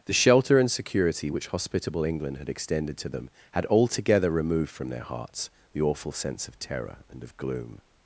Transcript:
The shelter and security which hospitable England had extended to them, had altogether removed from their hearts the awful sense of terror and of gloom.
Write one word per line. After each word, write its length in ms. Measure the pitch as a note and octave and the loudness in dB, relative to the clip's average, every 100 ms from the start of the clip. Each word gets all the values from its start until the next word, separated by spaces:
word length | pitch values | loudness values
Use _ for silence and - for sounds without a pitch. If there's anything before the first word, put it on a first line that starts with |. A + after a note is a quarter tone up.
The 80 | - | -2
shelter 440 | F#2+ B2 B2+ - C3+ | 4 8 6 8 4
and 120 | B2+ | 4
security 600 | - - G2 F2 D#2 D2+ | -2 -2 2 2 2 -4
which 180 | D#2+ - | -4 -4
hospitable 560 | F2+ - F#2+ - E2 | -6 -4 -4 -4 -2
England 340 | D#2 D#2+ C#2+ C2+ | -2 -2 -4 -6
had 120 | C2+ | -8
extended 480 | - - D#2 D2+ D2 | -8 -4 -2 -2 -6
to 100 | C#2+ | -8
them, 200 | C2 B1+ _ - | -8 -10 _ -4
had 140 | F2 E2+ | -4 4
altogether 640 | A2 A#2+ - G2+ G#2 F2+ | 4 4 2 4 4 4
removed 400 | D#2+ D#2+ E2 D#2 | 2 2 0 0
from 180 | - C2 | -6 -8
their 140 | B1 | -8
hearts 460 | - A#1+ - - - _ _ | -8 -10 -10 -12 -12 _ _
the 80 | D2 | -2
awful 300 | D2+ D2 D2+ | 0 0 -6
sense 360 | - C#2+ A#1+ - | -6 -6 -6 -12
of 120 | - | -12
terror 440 | - C2 G#1+ G1+ - | -8 -8 -8 -14 -18
and 140 | B1+ | -16
of 140 | A#1+ - | -16 -8
gloom. 440 | C2+ B1+ A#1 G1+ _ _ | -6 -6 -8 -16 _ _